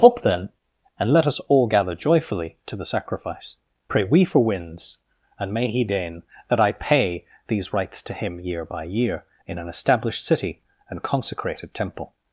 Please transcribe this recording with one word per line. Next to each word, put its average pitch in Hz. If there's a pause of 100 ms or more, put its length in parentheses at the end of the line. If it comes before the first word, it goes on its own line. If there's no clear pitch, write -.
Up 240
then 92 (480)
and 107
let 151
us 143
all 135
gather 101
joyfully 101
to -
the 98
sacrifice: - (300)
pray 110
we 151
for 131
winds, 87 (400)
and 98
may 120
he 120
deign 90 (260)
that 120
I 104
pay 110 (260)
these 101
rites 98
to -
him 87
year 87
by 80
year 98 (200)
in 87
an 85
established 117
city 95 (280)
and 92
consecrated -
temple. - (200)